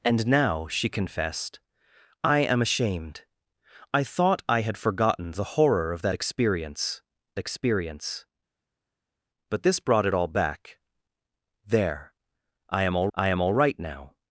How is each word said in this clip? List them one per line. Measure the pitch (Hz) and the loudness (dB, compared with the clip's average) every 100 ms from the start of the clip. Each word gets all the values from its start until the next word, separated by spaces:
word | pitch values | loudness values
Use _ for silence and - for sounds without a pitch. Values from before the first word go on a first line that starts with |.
"And | 240 117 | 2 0
now," | 113 139 131 80 80 | 4 2 2 -2 -4
she | - 113 | -4 -4
confessed, | - 92 - 80 - - - _ _ _ _ _ _ | -2 -4 -2 -4 -6 -12 -14 _ _ _ _ _ _
"I | - 147 | 2 2
am | 143 123 | 4 2
ashamed. | 117 - 113 87 80 - _ _ _ _ _ - - | 2 0 0 -2 -6 -14 _ _ _ _ _ -20 -4
I | 143 | -2
thought | 135 - 180 196 - | -2 2 2 2 0
I | 117 | 0
had | 110 104 | 0 -2
forgotten | 113 95 110 - 87 | -2 2 0 2 -6
the | 82 101 - | -6 -4 2
horror | 151 98 82 | 4 4 0
of | 87 | -2
that | 101 | -2
experience | - - - 117 90 78 73 - - _ _ _ - | -2 -6 0 0 0 -4 -8 -8 -8 _ _ _ -10
experience, | - - 123 104 82 76 - - _ _ _ _ _ _ _ _ _ _ _ _ _ | -10 -4 0 0 -2 -8 -12 -12 _ _ _ _ _ _ _ _ _ _ _ _ _
but | 107 | 0
this | 185 185 | 0 0
brought | - 113 98 | 2 2 4
it | |
all | 92 87 | 0 0
back... | 90 78 76 - - _ _ _ _ _ _ _ _ 98 | 0 -2 -4 -18 -20 _ _ _ _ _ _ _ _ 0
There! | 110 92 73 73 _ _ _ _ _ _ | 2 2 -4 -12 _ _ _ _ _ _
I | 95 | 0
am | 95 90 | 0 2
all | 95 | 0
I | - 95 | 0 0
am | 90 | 2
all | 90 | 2
right | 110 147 - | 4 2 0
now." | 82 71 69 _ _ | -10 -10 -16 _ _